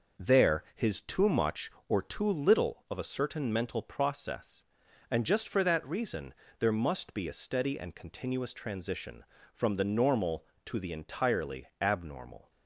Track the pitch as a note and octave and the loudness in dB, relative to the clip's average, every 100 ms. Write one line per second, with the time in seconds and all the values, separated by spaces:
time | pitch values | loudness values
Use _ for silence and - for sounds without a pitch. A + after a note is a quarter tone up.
0 | _ - F#2+ C3 F#2+ D#2 - - A2+ G2+ | _ -10 4 6 8 4 -2 0 0 0
1 | - - G#3 C#3 D2+ - - - _ G#2 | -4 2 4 4 2 -2 -12 -12 _ 0
2 | - - G#3 E3+ D3 G#3 F#2 - _ F#2 | 0 -2 0 2 4 4 4 -4 _ -6
3 | - - D3 D#3+ C3 A2 A#2+ A#2 - - | -4 -2 -4 -2 -2 0 -2 -6 -6 -2
4 | C#3 C#3 - B1 - - _ _ _ - | -2 -2 -6 -6 -8 -10 _ _ _ -20
5 | _ A#2+ A#2 G#3+ - G3+ F3+ E3 - F#3 | _ 0 2 0 0 0 2 0 -2 -6
6 | A#3 D#2 C#2 - - _ A2+ G#2+ B2+ F#3+ | -4 -6 -10 -16 -20 _ 2 2 0 0
7 | - A2 E2 - - B2+ C3+ C#3 F2+ - | -4 -4 -4 -6 -4 -2 -2 -4 -8 -10
8 | - - B2+ B2+ B2 - A2+ G2 F2 F#2 | -14 -8 -4 -2 -4 -8 -6 -6 -4 -6
9 | - A#1 - - - _ A2+ F#2+ G2 G#2+ | -6 -14 -20 -20 -20 _ 0 2 2 4
10 | C3+ B2 F2+ D#2+ _ _ - G#2+ F2 D#2+ | 4 4 2 -2 _ _ -6 -4 -4 -6
11 | D2 - B2+ G2+ D2 C2 - _ G2 G2+ | -8 0 2 2 -2 -6 -12 _ 0 0
12 | E2 C2+ A#1+ G#1 - _ | -4 -10 -14 -16 -20 _